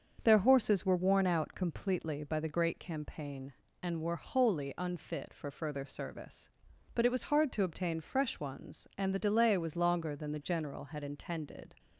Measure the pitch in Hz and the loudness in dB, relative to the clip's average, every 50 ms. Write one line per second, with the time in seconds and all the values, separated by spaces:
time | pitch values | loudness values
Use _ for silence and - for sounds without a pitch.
0 | _ _ _ - - 226 220 208 185 247 262 254 - - 208 190 - 190 185 175 | _ _ _ 0 6 6 6 8 8 6 6 6 6 4 2 2 4 2 2 4
1 | 180 190 196 196 190 180 175 160 151 - - - 180 175 - - - 196 185 - | 4 4 4 4 4 4 2 2 0 -2 -4 -2 -2 -2 -2 -4 -2 0 0 0
2 | - 165 147 147 151 - 156 156 151 156 - 175 170 165 - _ - - 165 151 | 0 -2 -4 -4 -2 -2 -2 -2 -2 0 0 2 0 0 0 _ -8 -6 -6 -6
3 | 151 - - - 147 143 143 135 131 139 - _ _ _ _ _ - 175 170 165 | -6 -6 -6 -6 -6 -6 -6 -8 -10 -10 -12 _ _ _ _ _ -4 -4 -2 -2
4 | 156 170 170 160 - - - 262 247 233 185 147 139 139 - - 180 180 180 170 | -2 -2 -4 -4 -6 -2 2 4 4 4 2 0 -2 -4 -4 -4 -4 -4 -4 -6
5 | - - - 135 - - - - - 143 - - 165 151 139 139 135 - - - | -6 -6 -6 -6 -6 -8 -12 -8 -8 -8 -6 -4 -4 -4 -4 -4 -6 -6 -6 -8
6 | 139 135 - - - - - - - - _ _ - - - - _ - - - | -8 -8 -8 -10 -12 -12 -14 -16 -16 -16 _ _ -20 -20 -20 -20 _ -4 -2 2
7 | 226 247 240 254 - - 294 294 311 262 - - 196 175 - - 185 170 165 160 | 2 2 2 0 -2 0 2 2 2 2 0 0 -2 -2 0 -2 -2 -2 -2 -4
8 | - - - 262 277 - - - 147 135 131 - - - 165 - - - _ - | -6 -2 0 0 0 0 -2 -6 -6 -6 -6 -8 -12 -12 -12 -14 -14 -12 _ -2
9 | 196 190 190 196 214 208 208 226 233 233 208 180 165 165 - 170 170 175 175 175 | -2 -2 0 0 0 2 4 4 4 4 4 2 0 -2 0 2 2 2 2 2
10 | 165 156 147 147 156 147 151 151 - - 175 165 156 143 143 - 139 135 156 151 | -2 -4 -6 -4 -4 -6 -6 -6 -2 -2 -2 -2 -2 -4 -6 -10 -10 -8 -8 -6
11 | 143 143 147 - - - 170 165 151 - - - - - - - _ _ _ | -6 -6 -8 -8 -6 -6 -6 -6 -6 -8 -10 -12 -12 -14 -18 -20 _ _ _